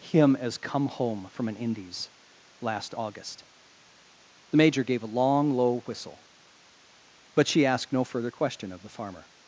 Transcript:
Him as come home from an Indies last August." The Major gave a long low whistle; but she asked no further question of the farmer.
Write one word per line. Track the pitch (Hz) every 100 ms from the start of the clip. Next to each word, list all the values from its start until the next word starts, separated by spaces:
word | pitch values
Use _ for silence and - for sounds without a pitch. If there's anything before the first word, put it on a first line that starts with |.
Him | - 165 143
as | 135 127 -
come | - 139 135
home | - 120 104 95
from | - 113
an | 104
Indies | 117 107 92 - - - - - - -
last | 117 104 -
August." | - 110 104 - - - _ _ _ - - - _ - - -
The | 151
Major | 156 139
gave | 123 123
a | 110
long | 117 131 143 147
low | 127 123 120 120
whistle; | 110 90 71 - _ - - - _ _ _ _ - -
but | - 147
she | 165
asked | 135 123 -
no | 131
further | 127 123 120
question | - 143 - 98
of | 90
the | 101
farmer. | - 101 87 - _